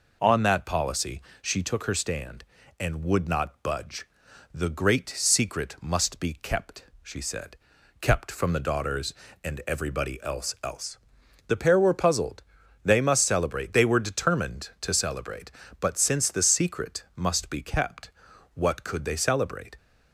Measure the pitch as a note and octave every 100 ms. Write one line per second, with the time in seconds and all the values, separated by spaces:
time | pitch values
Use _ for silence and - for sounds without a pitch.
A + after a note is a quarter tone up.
0 | _ _ G#2 A2+ G#2+ F#2 - E2 C#2 -
1 | - C2 - - - F#2+ F2+ A#2 - G2
2 | - D#2+ B1 A#1+ - _ - _ F2 D#2+
3 | E2 G2 D#2+ D#2 D2 _ D2+ D2 C2 -
4 | - _ _ - - D#2 F2 D#2+ F#2+ B2+
5 | - - - - A2 F#2 C#2 - D2+ F2
6 | - - F2 D#2 - - - - - -
7 | - C#2+ - - - - _ _ _ _
8 | - - - - F2 D#2+ C#2+ D2 D2 C#2
9 | C#2 - - - D#2+ C#2+ - D#2 D2 C2+
10 | C2+ C2 C#2 C2+ - - C2 - - -
11 | _ _ _ - - A2+ E3 F#3 F#3+ F3
12 | E3+ C3+ C#2+ - _ - - - F#2+ A2
13 | C3+ C3+ - F#2+ E2 C2+ C2+ B2 A#2 A#2+
14 | G#2 - - E3+ C#2 C2 - _ - E2+
15 | D#2+ C2 - G1+ - - - - F#2 -
16 | - C#3 - F#2+ - - F3+ - - -
17 | - - F2+ - - D2+ - D3+ - -
18 | - _ - - _ - E2+ - - E2+
19 | D2 D#2 - C3 F#2+ G1+ - - _ _
20 | _